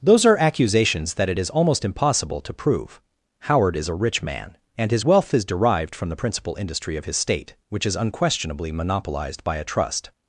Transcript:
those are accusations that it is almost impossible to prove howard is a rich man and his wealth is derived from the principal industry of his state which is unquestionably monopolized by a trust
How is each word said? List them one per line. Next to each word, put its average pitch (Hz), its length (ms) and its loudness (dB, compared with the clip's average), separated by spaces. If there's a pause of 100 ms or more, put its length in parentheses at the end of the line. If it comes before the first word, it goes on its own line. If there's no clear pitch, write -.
those 214 220 6
are 220 120 8
accusations 113 760 2
that 95 160 0
it 92 100 -2
is 92 120 -2
almost 156 340 2
impossible 95 580 -2
to - 120 -12
prove - 480 -2 (380)
howard 101 360 2
is 78 140 -2
a 85 100 -4
rich 113 220 -2
man 67 340 -8 (220)
and 113 140 -2
his 113 140 0
wealth 185 300 4
is 110 100 2
derived 92 520 0
from 87 140 -6
the 80 60 -6
principal 87 440 -6
industry 82 400 -6
of 76 80 -6
his 80 120 -6
state - 380 -4 (140)
which 104 180 -4
is 92 100 -2
unquestionably 85 760 -2
monopolized 82 720 -4
by 80 120 -2
a 76 80 -6
trust - 460 -4 (180)